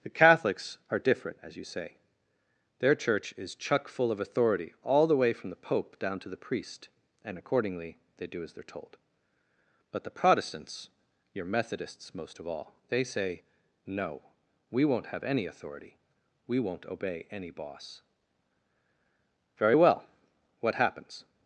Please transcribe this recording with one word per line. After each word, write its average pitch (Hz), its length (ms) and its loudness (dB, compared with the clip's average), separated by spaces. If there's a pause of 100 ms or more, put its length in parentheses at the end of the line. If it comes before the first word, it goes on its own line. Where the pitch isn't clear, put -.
The - 60 -10
Catholics - 680 6 (100)
are 113 80 0
different, 101 460 0
as 82 120 -16
you 82 80 -10
say. 85 340 -10 (800)
Their 139 160 4
church - 420 -2
is 95 160 -10
chuck - 340 -2
full 123 240 -2
of 101 80 -2
authority 101 540 0 (100)
all 143 220 4
the 160 120 4
way 123 140 4
from 101 200 -8
the - 140 -16
Pope - 340 -2
down 95 200 -2
to 98 100 -12
the 92 140 -12
priest - 460 -6 (340)
and 98 140 -10
accordingly 90 600 -4 (200)
they 90 80 -6
do 87 160 -8
as 80 120 -10
they're - 100 -16
told. - 340 -16 (920)
But - 120 -6
the - 60 -10
Protestants - 800 0 (440)
your 95 120 -6
Methodists 101 680 -4
most 80 260 -12
of 82 80 -10
all 80 260 -8 (160)
they 123 140 0
say 95 400 -4 (420)
'No, 95 380 -6 (480)
we 123 120 2
won't 127 300 0
have 87 100 -8
any 127 220 0
authority, 73 520 -12 (500)
we 123 140 0
won't 90 240 -6
obey 87 440 -6
any 95 200 -10
boss.' - 520 -12 (1600)
Very 110 180 4
well, 151 320 6 (560)
what 113 140 0
happens? - 500 -4 (200)